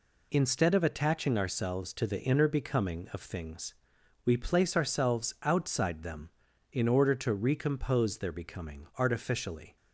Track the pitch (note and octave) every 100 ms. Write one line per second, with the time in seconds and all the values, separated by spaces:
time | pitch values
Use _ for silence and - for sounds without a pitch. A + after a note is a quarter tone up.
0 | _ _ _ C#3+ C3 - E3 F#3+ E3 -
1 | D3+ D#3+ C#3+ A2+ F#2 - F#2 F#2 F2+ -
2 | G#2 G2 C3 C3+ D3+ D3 C3 B2+ F#2+ E2
3 | F#2 - - F2+ D#2+ D#2+ - _ _ _
4 | _ _ - A#2+ - F3+ F#3 F3 C#3 -
5 | C3 A#2 A2+ - C#3+ F3+ - - F#2 D#2+
6 | E2 D2+ D#2 _ _ _ _ C3+ A#2 B2+
7 | C#3 C3 B2+ G2+ A#2+ D3+ D3 C3+ - B2+
8 | A2+ F2 F#2 D#2+ E2+ G2 D#2+ C#2+ D2 -
9 | B2+ A2+ - A#2+ - D#2+ - _ _